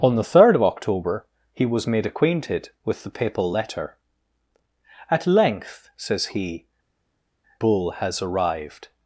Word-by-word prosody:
On 130 -2 +5
the 110 - +1
third - - +8
of - - +2
October 90 -2 -1 0.3
he 130 - 0
was 115 -2 -1
made 110 -2 0
acquainted 160 0 -1
with - - -4
the - - -12
papal 90 - -3
letter. 110 +4 -5 1.1
"At 165 +1 0
length," 220 - +1
says 400 - -2
he, 90 -6 -7 0.9
"bull 100 -6 +1
has - - -4
arrived. 90 -5 -4
110 Hz, 135 wpm, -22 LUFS, 90-135 Hz, 1.1 s, third